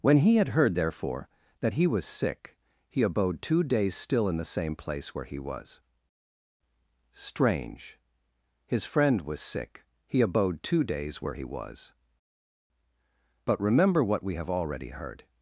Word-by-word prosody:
When 145 Hz, +1 st, +8 dB
he 220 Hz, +11 st, +7 dB
had 205 Hz, -, +4 dB
heard 150 Hz, -, +4 dB
therefore 80 Hz, -2 st, -3 dB, 0.3 s
that -, -, 0 dB
he 175 Hz, +3 st, +3 dB
was 95 Hz, -, -1 dB
sick, -, -, -4 dB, 0.3 s
he -, -, 0 dB
abode 90 Hz, -4 st, +1 dB
two 165 Hz, +2 st, +2 dB
days 100 Hz, -, +1 dB
still 115 Hz, -6 st, +1 dB
in 85 Hz, -, -1 dB
the 80 Hz, -, -3 dB
same 80 Hz, -1 st, -3 dB
place 75 Hz, -3 st, -7 dB
where -, -, -6 dB
he 70 Hz, -, -9 dB
was.' 70 Hz, -, -9 dB, 1.3 s
"Strange! -, -, -2 dB, 0.7 s
his -, -, -1 dB
friend 140 Hz, -, +3 dB
was 75 Hz, 0 st, -6 dB
sick: -, -, -6 dB, 0.2 s
he 130 Hz, -, +1 dB
abode 95 Hz, -7 st, +2 dB
two 165 Hz, -3 st, +2 dB
days 75 Hz, -, -5 dB
where -, -, -5 dB
he 70 Hz, -, -8 dB
was! 65 Hz, -, -10 dB, 1.5 s
But -, -, +1 dB
remember 145 Hz, -, +5 dB
what 105 Hz, -3 st, 0 dB
we 95 Hz, -2 st, -4 dB
have 85 Hz, +2 st, -6 dB
already 80 Hz, -7 st, -3 dB
heard. -, -, -11 dB
95 Hz, 155 wpm, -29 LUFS, -, 1.5 s, When